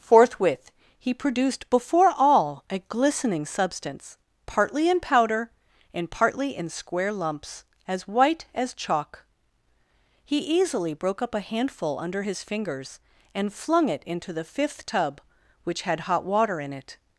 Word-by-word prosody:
Forthwith 235 +1 +6 0.3
he 250 - -2
produced 260 0 -1
before 335 +9 +5
all 175 - +5
a 195 - -3
glistening 230 - 0
substance, 185 +4 -5 0.3
partly 285 +11 +2
in 360 0 +4
powder, 230 -6 +3 0.4
and 170 -1 -5
partly 260 +4 +1
in 170 -2 -6
square 180 +5 -3
lumps, 160 -7 -6 0.2
as 185 0 -5
white 265 +10 +3
as 250 +1 -3
chalk. - - -4 1.0
He 290 0 0
easily 295 - 0
broke 185 - -3
up 240 -1 -4
a 215 - -1
handful 210 - -3
under 190 +4 -4
his 200 -3 -5
fingers, 205 -12 -6 0.3
and 200 0 -3
flung 330 +2 +2
it - - -4
into 175 +1 -7
the 160 0 -5
fifth 285 - -4
tub, - - -2 0.4
which 170 0 -4
had 165 -3 -2
hot 170 -1 0
water 200 -2 +1
in 140 -1 -8
it. 135 -1 -14
210 Hz, 145 wpm, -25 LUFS, 175-260 Hz, 1.0 s, Forthwith